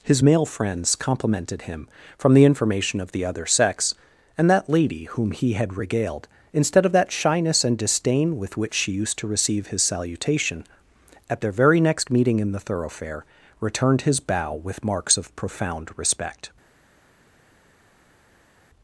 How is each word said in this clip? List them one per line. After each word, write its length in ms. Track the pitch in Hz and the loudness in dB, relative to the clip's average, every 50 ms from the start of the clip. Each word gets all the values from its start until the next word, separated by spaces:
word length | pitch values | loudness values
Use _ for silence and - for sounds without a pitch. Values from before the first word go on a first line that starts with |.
| _ | _
His 200 | - 147 127 | 2 2 6
male 240 | 135 143 156 165 156 | 6 6 6 4 2
friends 500 | - - - 110 101 92 87 87 - - | -2 -4 -6 -4 -4 -4 -4 -2 -4 -4
complimented 680 | - - 131 131 - - 113 107 98 - - 101 87 | -2 -2 -4 -2 -2 0 -2 -2 -2 -4 -8 -10 -10
him 260 | - - 82 78 - _ _ - - - - | -10 -10 -12 -12 -12 _ _ -20 -20 -20 -18
from 180 | _ - 127 131 | _ 4 8 8
the 100 | 135 139 | 10 8
information 560 | 143 143 - 123 107 101 98 95 - - 101 | 8 6 4 0 0 0 0 -2 -4 -4 -6
of 100 | 92 - | -8 -6
the 140 | - 98 90 | -6 -4 -4
other 200 | 90 87 82 80 | -4 -6 -8 -2
sex; 480 | - - - 120 101 - - - - - _ _ _ _ _ _ _ _ | -2 2 4 4 2 2 -2 -6 -6 -6 _ _ _ _ _ _ _ _
and 120 | - 160 170 | 2 4 4
that 200 | 190 196 - - | 4 2 2 2
lady 360 | 151 165 160 127 85 80 80 | 2 2 2 0 -2 -8 -12
whom 280 | - - - 113 101 | -8 -4 -2 -2 -2
he 220 | - - 139 123 107 | -2 -2 -2 -2 0
had 220 | 95 117 98 92 | -2 -2 -4 -4
regaled, 520 | - - 87 113 117 110 90 73 73 - _ _ _ _ _ | -8 -6 -4 -2 -2 -2 -2 -6 -10 -14 _ _ _ _ _
instead 320 | - 151 147 - - 190 180 | -2 0 0 4 4 4 4
of 80 | 185 | 6
that 200 | 175 180 - - | 2 2 2 2
shyness 540 | - - - 156 156 175 170 160 160 - - | -4 -2 0 0 2 2 0 0 0 0 2
and 140 | 120 120 110 | 0 0 0
disdain 580 | 110 101 - - - 127 123 139 151 170 165 | 0 -2 -2 -2 0 0 0 2 0 0 -2
with 220 | 113 98 95 - 110 | -4 -8 -6 -4 -6
which 160 | 110 110 - | -6 -4 -4
she 160 | - - - | -6 -4 -4
used 260 | 95 98 107 - - | -4 -4 -4 -4 -6
to 100 | - - | -6 -6
receive 420 | 107 104 98 - - 107 104 101 - | -4 -2 -2 0 0 -2 -4 -4 -6
his 120 | 110 95 | -4 -2
salutation, 880 | - - 101 87 87 87 85 - - - 151 147 - - 87 80 - _ _ _ _ _ _ _ _ _ - - _ - | -2 -2 -2 -4 -6 -8 -8 -6 -2 -2 -2 -2 -2 -6 -8 -10 -14 _ _ _ _ _ _ _ _ _ -20 -20 _ -8
at 100 | 120 - | -6 -4
their 100 | - 107 | -4 -4
very 300 | 95 107 131 147 165 170 | 0 4 4 6 6 6
next 300 | 165 160 156 - - - | 4 2 2 -2 -2 0
meeting 280 | 123 120 123 123 117 107 | 2 2 4 4 2 2
in 120 | 104 101 | 0 -2
the 100 | 98 98 | -4 -6
thoroughfare, 640 | - - 104 87 82 76 - - 82 80 78 76 - _ _ _ _ _ _ _ | -6 -6 -6 -4 -6 -8 -10 -12 -12 -10 -10 -12 -14 _ _ _ _ _ _ _
returned 440 | 110 107 - - 127 131 135 127 - | -6 -6 -2 2 4 4 4 4 2
his 180 | 151 139 131 | 0 0 0
bow 320 | - - 95 90 80 76 76 | -2 -2 -2 -2 -2 -4 -8
with 320 | 78 80 95 95 - - | -8 -8 -10 -10 -6 -4
marks 320 | 104 101 90 - - - | -4 -4 -4 2 0 0
of 180 | 101 85 - _ | 0 0 -10 _
profound 540 | - - 95 - - 107 90 82 80 82 - - | -10 -10 -8 -6 -4 -4 -4 -4 -8 -10 -12 -12
respect. 540 | - 82 - - - 85 78 - _ - - _ _ _ _ _ _ _ _ _ _ _ _ _ _ _ _ _ _ _ _ _ _ _ _ _ _ _ _ _ _ _ _ _ _ _ _ _ _ _ _ _ _ _ _ _ _ | -6 -4 -4 -4 -4 -6 -10 -10 _ -20 -20 _ _ _ _ _ _ _ _ _ _ _ _ _ _ _ _ _ _ _ _ _ _ _ _ _ _ _ _ _ _ _ _ _ _ _ _ _ _ _ _ _ _ _ _ _ _